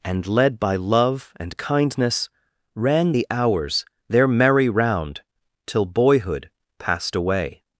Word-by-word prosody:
And 90 -1 -4
led 125 +3 +2
by 95 -2 0
love 115 +8 0
and 85 +1 -10
kindness, 135 -5 0 0.5
ran 155 +9 +1
the 120 -6 0
hours 120 -11 0 0.2
Their 125 +3 +5
merry 130 +1 +4
round 110 -10 -1 0.4
till 105 -2 -1
boyhood 120 +2 +1 0.3
passed - - -3
away. 90 0 -3
115 Hz, 125 wpm, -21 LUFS, 95-130 Hz, 0.5 s, Their